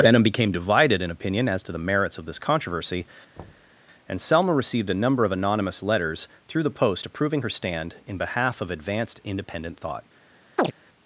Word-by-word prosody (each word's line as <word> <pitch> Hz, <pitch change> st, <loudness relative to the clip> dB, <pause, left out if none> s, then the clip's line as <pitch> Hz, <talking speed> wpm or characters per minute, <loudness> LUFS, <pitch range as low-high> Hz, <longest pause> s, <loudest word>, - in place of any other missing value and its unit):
Benham 115 Hz, 0 st, +9 dB
became 110 Hz, -1 st, +3 dB
divided 95 Hz, +3 st, +5 dB
in 90 Hz, -2 st, -3 dB
opinion 100 Hz, +8 st, -1 dB
as 95 Hz, 0 st, 0 dB
to -, -, -11 dB
the 85 Hz, -, -6 dB
merits 100 Hz, +4 st, +1 dB
of -, -, -12 dB
this -, -, -1 dB
controversy, 90 Hz, -1 st, -1 dB, 1.0 s
and 95 Hz, -, -5 dB
Selma 170 Hz, -, +4 dB
received 120 Hz, -5 st, +1 dB
a 95 Hz, -, +1 dB
number 125 Hz, +4 st, +2 dB
of 95 Hz, -, -2 dB
anonymous 95 Hz, 0 st, 0 dB
letters 85 Hz, -6 st, 0 dB, 0.2 s
through 160 Hz, -, 0 dB
the 145 Hz, -, +1 dB
post 90 Hz, -, +1 dB
approving 150 Hz, 0 st, -1 dB
her 115 Hz, -6 st, -3 dB
stand 85 Hz, -3 st, -3 dB
in 100 Hz, -2 st, -8 dB
behalf 120 Hz, +5 st, -1 dB
of 90 Hz, -, -5 dB
advanced, 100 Hz, +7 st, -4 dB
independent 90 Hz, -5 st, -8 dB
thought. -, -, -8 dB
100 Hz, 175 wpm, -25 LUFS, 90-120 Hz, 1.0 s, Benham